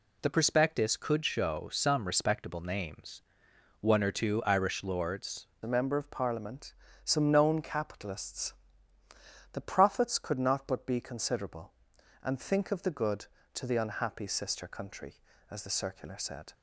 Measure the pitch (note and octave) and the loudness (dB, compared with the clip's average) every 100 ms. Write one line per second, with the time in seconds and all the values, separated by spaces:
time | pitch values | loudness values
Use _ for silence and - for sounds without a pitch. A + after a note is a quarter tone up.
0 | _ _ C#3+ - D#3 D#3 D3+ - A2 - | _ _ 0 2 4 6 4 4 0 0
1 | - D#3 D#3 - F2 D#2 F2 - C#3+ C#3 | 0 0 2 0 0 0 -4 0 2 2
2 | F#2+ - - G#2 - E2+ F2 G2 E2 - | 0 0 2 0 -2 -6 -4 -4 -4 -10
3 | - - _ _ _ _ _ _ G#2+ G#2+ | -16 -18 _ _ _ _ _ _ 4 4
4 | G2+ - G#2+ G#2+ G#2 G2 F#2 - G2 F2+ | 4 0 0 0 2 2 2 -2 -2 -2
5 | E2+ G2 - - - _ A2+ B2 C3 C#3+ | -2 -4 -8 -12 -14 _ -2 0 0 -2
6 | C#3+ - B2+ A#2 G#2 C3 - - - - | -4 -4 -2 -2 -6 -10 -16 -20 -20 -12
7 | - D#3 D3 D3 D#3 D#3+ - D3+ D3+ - | -2 2 6 6 6 2 -2 -4 -4 -10
8 | G#2 G2 - - - - _ _ _ _ | -8 -8 -10 -8 -10 -10 _ _ _ _
9 | _ - - - - - - - G3+ - | _ -20 -20 -20 -10 -10 -2 6 6 6
10 | A#3+ - - C3 B2+ C3+ - B2+ - B2 | 0 0 -2 2 2 2 0 -2 0 -2
11 | - A#2+ - A#2 G2 E2 E2 _ _ _ | -2 -6 -2 -2 -4 -10 -16 _ _ _
12 | _ - C3+ C3 - G3 G3 F#3 F#3 D3 | _ -8 -4 -4 0 0 0 -2 -2 0
13 | A2 G2+ - _ _ - B2 A#2 A2 - | 0 0 -6 _ _ -10 -2 0 0 -4
14 | A2+ - G2+ - G2 - - - G2+ - | -4 -4 -6 -6 -6 -8 -8 -10 -10 -10
15 | - - _ _ _ G2+ G2 - F#2+ - | -14 -14 _ _ _ -12 -6 -4 -4 -8
16 | - F#2+ - D2 - - | -14 -10 -8 -8 -14 -20